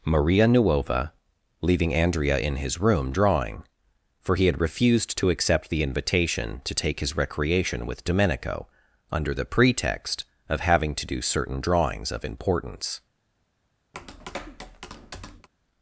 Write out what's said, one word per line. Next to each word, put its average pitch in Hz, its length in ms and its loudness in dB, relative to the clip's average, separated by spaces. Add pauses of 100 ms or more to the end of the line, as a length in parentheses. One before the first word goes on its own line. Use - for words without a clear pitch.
Maria 80 420 4
Nuova, 76 640 2 (480)
leaving 82 320 2
Andrea 78 460 2
in 69 160 -2
his 69 260 -6
room 85 300 2
drawing, 71 520 0 (560)
for - 160 0
he 90 120 4
had 78 160 2
refused 117 560 2
to 92 140 2
accept - 400 0
the 78 120 0
invitation 69 840 -2
to - 100 -6
take - 260 -4
his 71 160 -4
recreation 76 680 -2
with 62 200 -8
Domenico, 85 640 -2 (420)
under 73 240 -2
the 67 120 -4
pretext - 760 0 (240)
of 76 120 -2
having 78 340 2
to - 120 -8
do 64 140 -6
certain 67 400 -4
drawings 64 520 0
of 57 120 -8
importance. - 760 -4 (2750)